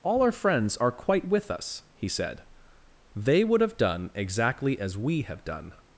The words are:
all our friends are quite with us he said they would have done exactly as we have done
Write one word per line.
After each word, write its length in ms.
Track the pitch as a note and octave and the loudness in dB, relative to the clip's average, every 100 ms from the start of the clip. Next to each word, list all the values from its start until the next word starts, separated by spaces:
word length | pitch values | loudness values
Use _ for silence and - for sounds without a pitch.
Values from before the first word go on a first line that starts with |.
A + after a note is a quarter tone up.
all 200 | F3+ B3 | 0 4
our 80 | B3 | 2
friends 460 | - G3+ D3 G#2+ | 4 2 4 2
are 180 | - A#2+ | 2 0
quite 340 | - - G3 F3+ | 2 0 0 2
with 240 | G3+ - | -2 0
us 320 | - - - _ | -8 -8 -14 _
he 140 | _ F#2+ | _ -6
said 360 | - F2 - - - - - - _ _ G#2 | -4 -4 -6 -18 -20 -20 -20 -20 _ _ -4
they 260 | A2 E3 | 2 4
would 160 | A3 A3+ | 4 2
have 160 | A3 | 2
done 360 | - G2+ F2 F2+ | 2 0 0 -6
exactly 640 | G#2 G2 F#2+ A2+ - C#3 C3+ | -6 -4 0 0 0 -2 -2
as 180 | G2 G2 | -4 -4
we 260 | B2+ E3 | -2 -2
have 200 | B2 D#2 | -4 -8
done 300 | - D#2 D#2 - _ | -8 -10 -12 -18 _